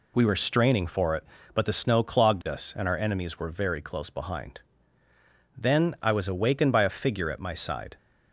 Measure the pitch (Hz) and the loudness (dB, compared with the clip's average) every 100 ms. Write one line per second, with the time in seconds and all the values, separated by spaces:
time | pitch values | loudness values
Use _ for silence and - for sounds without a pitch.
0 | _ 123 113 95 - 123 123 117 85 - | _ 2 2 2 2 4 4 4 0 0
1 | 85 80 - - - - 104 - - 113 | 0 -2 -6 -20 -6 -2 0 0 2 2
2 | 113 - 110 98 82 71 - - 92 82 | 2 4 4 4 -4 -4 -6 -2 -2 0
3 | 107 98 87 - 82 82 98 78 - 80 | -2 -2 -6 -6 -8 -4 -2 -4 -6 -8
4 | 76 - 90 82 55 - _ _ _ _ | -8 -8 -8 -8 -10 -18 _ _ _ _
5 | _ _ _ _ _ - 120 151 170 - | _ _ _ _ _ -4 0 2 2 0
6 | 110 107 92 92 113 139 143 113 98 - | 0 0 -2 0 0 2 2 4 2 0
7 | 139 95 82 64 90 78 - 65 - - | -4 -2 -4 -4 -6 -4 -4 -6 -8 -18
8 | _ _ _ | _ _ _